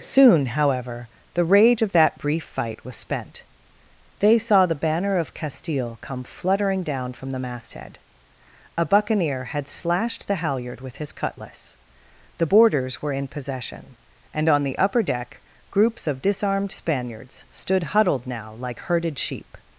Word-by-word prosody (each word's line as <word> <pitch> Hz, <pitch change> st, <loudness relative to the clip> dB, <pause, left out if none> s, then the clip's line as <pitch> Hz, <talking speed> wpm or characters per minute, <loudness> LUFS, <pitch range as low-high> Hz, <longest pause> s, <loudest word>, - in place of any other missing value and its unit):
Soon, 230 Hz, -, +7 dB
however, 125 Hz, -3 st, -1 dB, 0.3 s
the 175 Hz, -, +3 dB
rage 215 Hz, +6 st, +6 dB
of 210 Hz, -, -1 dB
that 165 Hz, -4 st, +4 dB
brief 155 Hz, +2 st, -2 dB
fight 115 Hz, -4 st, -6 dB
was 125 Hz, -1 st, -7 dB
spent. -, -, -3 dB, 0.7 s
They 220 Hz, +3 st, +5 dB
saw 205 Hz, -4 st, +5 dB
the 170 Hz, -, 0 dB
banner 165 Hz, +5 st, 0 dB
of 165 Hz, -, -5 dB
Castile 135 Hz, -6 st, -3 dB
come 130 Hz, -2 st, -7 dB
fluttering 195 Hz, +6 st, -1 dB
down 130 Hz, -6 st, -4 dB
from 130 Hz, +1 st, -10 dB
the 130 Hz, -1 st, -4 dB
masthead. 125 Hz, -2 st, -6 dB, 0.8 s
A 170 Hz, -, +2 dB
buccaneer 195 Hz, -11 st, +1 dB
had 145 Hz, -2 st, -4 dB
slashed 175 Hz, +10 st, +2 dB
the 200 Hz, -4 st, -1 dB
halyard 130 Hz, -6 st, -4 dB
with 130 Hz, -1 st, -10 dB
his 150 Hz, 0 st, -4 dB
cutlass. -, -, -7 dB, 0.6 s
The 165 Hz, -, +2 dB
boarders 150 Hz, -, +4 dB
were 150 Hz, -1 st, -2 dB
in 135 Hz, 0 st, -3 dB
possession, 130 Hz, -3 st, -7 dB, 0.4 s
and 155 Hz, +1 st, -1 dB
on 145 Hz, -2 st, +4 dB
the 135 Hz, -1 st, -3 dB
upper 205 Hz, +4 st, +2 dB
deck 125 Hz, -7 st, -5 dB, 0.3 s
groups 215 Hz, -3 st, +1 dB
of 135 Hz, -3 st, -2 dB
disarmed 195 Hz, 0 st, +1 dB
Spaniards 125 Hz, -5 st, -3 dB
stood 185 Hz, -4 st, 0 dB
huddled 180 Hz, -, +2 dB
now 110 Hz, -4 st, -7 dB
like 125 Hz, -1 st, -7 dB
herded 170 Hz, -4 st, -1 dB
sheep. -, -, -1 dB
150 Hz, 155 wpm, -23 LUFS, 130-195 Hz, 0.8 s, Soon